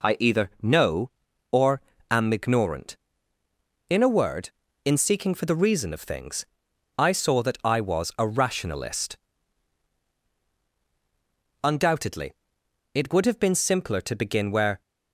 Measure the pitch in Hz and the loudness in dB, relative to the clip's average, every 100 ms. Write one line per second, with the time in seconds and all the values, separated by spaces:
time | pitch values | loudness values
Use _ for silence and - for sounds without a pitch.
0 | 107 107 117 110 101 _ 110 160 113 82 | 0 2 2 2 -2 _ 2 4 4 0
1 | 123 _ _ _ _ 127 135 135 _ _ | -4 _ _ _ _ 2 4 0 _ _
2 | _ 117 110 110 - 123 101 71 - - | _ 0 2 0 2 2 2 -4 -10 -20
3 | _ _ _ _ _ _ _ _ _ 185 | _ _ _ _ _ _ _ _ _ 2
4 | 254 214 92 73 - _ _ _ 139 143 | 4 2 0 -4 -10 _ _ _ 0 0
5 | - 208 190 180 170 160 208 196 95 76 | 2 0 0 -2 -2 0 2 0 -4 -10
6 | - 67 65 - - _ _ _ _ - | -10 -10 -8 -12 -12 _ _ _ _ 0
7 | 160 190 - 127 117 - 113 113 98 82 | 0 0 0 0 0 -2 0 0 0 -2
8 | 85 - 113 113 127 - 90 71 60 - | -4 -2 -2 0 -2 -2 -6 -6 -8 -8
9 | - - _ _ _ _ _ _ _ _ | -10 -12 _ _ _ _ _ _ _ _
10 | _ _ _ _ _ _ _ _ _ _ | _ _ _ _ _ _ _ _ _ _
11 | _ _ _ _ _ _ 143 151 175 160 | _ _ _ _ _ _ -2 2 0 0
12 | - 80 69 _ _ _ _ _ _ 139 | -4 -8 -12 _ _ _ _ _ _ -6
13 | 143 175 196 226 196 180 - 185 - 98 | 0 2 2 0 0 0 0 -2 0 -4
14 | - 107 104 107 101 107 104 98 _ _ | -4 -6 -2 0 0 0 0 -2 _ _
15 | _ | _